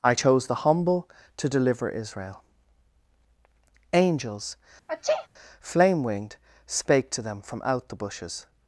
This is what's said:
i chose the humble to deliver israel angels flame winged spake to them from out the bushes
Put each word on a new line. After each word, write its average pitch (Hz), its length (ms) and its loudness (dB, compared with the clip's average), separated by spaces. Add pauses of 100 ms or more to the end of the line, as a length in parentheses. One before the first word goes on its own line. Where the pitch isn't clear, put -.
i 123 120 6
chose 131 340 4
the - 160 -4
humble 175 480 2 (280)
to 143 120 -2
deliver 127 400 2
israel 98 540 -10 (1500)
angels 143 640 0 (1040)
flame 175 440 2
winged 107 320 -6 (320)
spake - 440 2
to 117 120 -6
them 101 180 -8
from - 240 -10
out 131 240 -2
the 107 60 -10
bushes - 500 -10 (220)